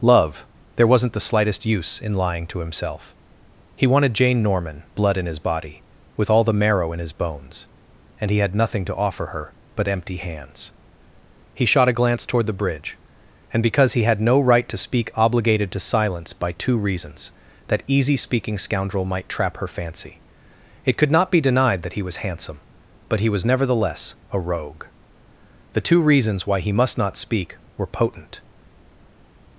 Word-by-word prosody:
Love! 115 -11 +4 0.3
There 120 - +6
wasn't 125 -1 +4
the 110 - -3
slightest 105 -2 +3
use 105 -8 +1
in 105 -2 -4
lying 90 -3 -2
to 90 - -8
himself. 80 -2 -4 0.6
He - - +1
wanted 135 -2 +3
Jane 125 +1 +3
Norman 85 -7 -3
blood 100 -2 +1
in 95 - -2
his 80 -3 -6
body, 80 -2 -5 0.3
with 105 0 -2
all 110 +1 +5
the 110 - +1
marrow 105 -5 +1
in 85 - -7
his 85 -2 -7
bones; 75 -6 -7 0.5
and 105 -2 -3
he 105 - +2
had 100 -2 0
nothing 110 -2 -1
to - - -6
offer - - -3
her - - -10 0.2
but 105 - -2
empty 95 -1 -4
hands. 75 -5 -7 0.8
He - - -1
shot 125 +3 +5
a 125 - +3
glance 120 0 +1
toward 120 -3 0
the 110 - -2
bridge. 95 - -5 0.5
And 115 - 0
because 125 +3 +4
he 120 - +2
had 110 -1 +2
no 120 +5 +4
right 120 -3 +4
to - - -3
speak 120 -3 0
obligated 110 -3 +2
to 100 - -2
silence 95 -5 +1
by 85 0 -4
two 120 +8 -1
reasons 95 -8 -2 0.4
that - - -1
easy 140 0 +3
speaking 110 -5 0
scoundrel 95 0 -1
might 95 0 -6
trap - - -2
her - - -5
fancy. 85 -1 -6 0.6
It - - +1
could 150 -1 +3
not 180 +4 +3
be 175 - +6
denied 130 - +2
that - - -7
he 105 - -4
was 90 -2 +1
handsome, 85 -6 -2 0.5
but 110 - -1
he 110 +1 +1
was 100 0 -1
nevertheless 125 -2 +2 0.2
a 100 - -1
rogue. 85 -4 -6 0.9
The - - 0
two 170 0 +4
reasons 125 - +3
why 100 -2 0
he 105 +2 -3
must 125 +4 +4
not 100 -4 -1
speak 100 -7 0 0.2
were - - -3
potent. - - -5
105 Hz, 180 wpm, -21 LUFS, 90-120 Hz, 0.9 s, There